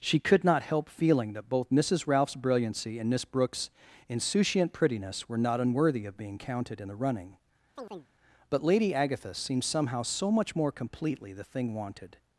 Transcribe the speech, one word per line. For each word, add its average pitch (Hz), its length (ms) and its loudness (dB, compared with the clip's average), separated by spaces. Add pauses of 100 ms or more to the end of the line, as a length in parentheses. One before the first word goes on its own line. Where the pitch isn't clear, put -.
She - 160 2
could - 240 6
not 165 200 4
help 151 260 -2
feeling 131 440 2
that 107 140 -10
both 127 240 0
Missus 147 360 2
Ralph's 139 280 2
brilliancy 123 640 -2
and 113 100 -2
Miss 123 160 0
Brooke's - 460 -2 (400)
insouciant 180 640 2
prettiness 107 560 -2
were 117 80 -4
not 120 240 2
unworthy 123 460 2
of 98 100 -12
being 101 220 -10
counted 123 420 -6
in 101 60 -8
the 98 80 -10
running, 104 420 -4 (1120)
but 139 140 0
Lady 196 280 4
Agatha 135 440 -2
seemed 127 280 -2
somehow 131 380 -2
so 196 300 -2
much 220 240 0
more 151 160 0
completely 123 600 -8
the 98 120 -12
thing 123 320 -4
wanted. 98 420 -10 (200)